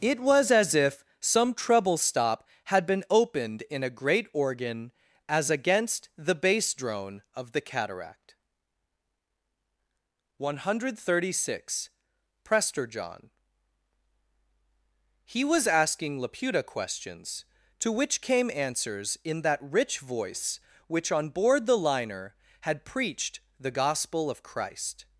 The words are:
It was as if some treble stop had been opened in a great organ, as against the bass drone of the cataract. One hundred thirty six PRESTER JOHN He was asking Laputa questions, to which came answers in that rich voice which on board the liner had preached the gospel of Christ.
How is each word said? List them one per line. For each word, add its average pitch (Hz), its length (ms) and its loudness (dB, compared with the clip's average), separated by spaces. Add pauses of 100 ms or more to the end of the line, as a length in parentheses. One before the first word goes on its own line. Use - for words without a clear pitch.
It 233 180 0
was 269 320 4
as 208 240 6
if 139 300 2 (160)
some 240 320 2
treble 190 460 4
stop 117 500 0 (180)
had 190 200 4
been 196 240 0
opened 131 600 2
in 135 140 -2
a 127 60 -2
great 147 420 0
organ, 123 600 -4 (360)
as 151 220 2
against 180 680 0
the 160 200 0
bass 196 360 2
drone 101 480 -6 (140)
of 123 160 -10
the 139 100 -2
cataract. 95 760 -8 (2000)
One 143 220 -4
hundred 220 380 -2
thirty 175 600 0
six - 300 -8 (560)
PRESTER 202 420 0
JOHN 90 420 -12 (2000)
He 247 180 -2
was 294 240 4
asking 156 540 2
Laputa 170 420 -2
questions, - 840 -8 (340)
to 226 120 -2
which 262 300 -2
came 247 300 0
answers 120 720 -4
in 160 160 -4
that 151 200 0
rich 151 380 -2
voice 117 600 -6 (260)
which 165 240 -2
on 156 180 0
board 226 380 2
the 247 100 4
liner 117 580 -2 (260)
had 156 240 -4
preached - 560 -6 (180)
the 131 140 -6
gospel 147 600 -2
of 117 120 -8
Christ. - 640 -8 (140)